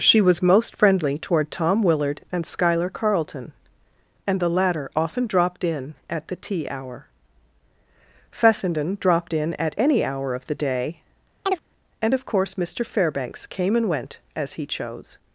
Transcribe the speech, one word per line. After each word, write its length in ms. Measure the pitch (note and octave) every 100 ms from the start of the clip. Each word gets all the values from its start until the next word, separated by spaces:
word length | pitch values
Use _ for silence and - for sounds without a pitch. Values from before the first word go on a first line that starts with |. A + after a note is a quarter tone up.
She 180 | - A3
was 220 | F#3 F3+
most 340 | F3+ G3 -
friendly 440 | - G3+ F#3+ D3 C#3+
toward 320 | - E3 D3
Tom 320 | - E3 G#3
Willard 380 | G3 D3+ C#3+ C#3+ -
and 120 | F3+
Schuyler 460 | E3 - F3 E3+ F3+
Carleton, 640 | - G#3+ G3 D#3 C#3+ A#2+ - _ _ _ _ _ _
and 140 | - F#3+
the 100 | F3
latter 400 | F3 F#3+ E3 C#3
often 320 | - D#3+ - B3
dropped 360 | F#3 F3 -
in 300 | E3+ D#3 C3 - -
at 180 | E3 -
the 80 |
tea 320 | F3+ - F#3+ D3
hour. 380 | C3+ C3 B2 - _ _ _ _ _ _ _ _ _ _ _ _
Fessenden 680 | - A3+ G#3+ F3+ D#3 D3+ G3
dropped 320 | G3 E3+ -
in 220 | D#3 D3+
at 200 | - D#3+ -
any 260 | C#4 B3+
hour 300 | B2+ C#3 C3+
of 140 | B2+ -
the 80 |
day, 460 | C#3+ C#3 B2+ C3 E3+ _ _ _ _ G4 F#4+ _ _ _ _
and 120 | A3
of 140 | B3+ -
course 300 | G3+ F#3+ -
Mister 280 | F3 -
Fairbanks 600 | A#3 A3 E3 C#3+ B2+ -
came 300 | - - F#3
and 140 | A#3 A3+
went 320 | C#3+ A#2+ - _ -
as 160 | C#3
he 140 | - C#3+
chose. 520 | - A#2+ A#2 - - _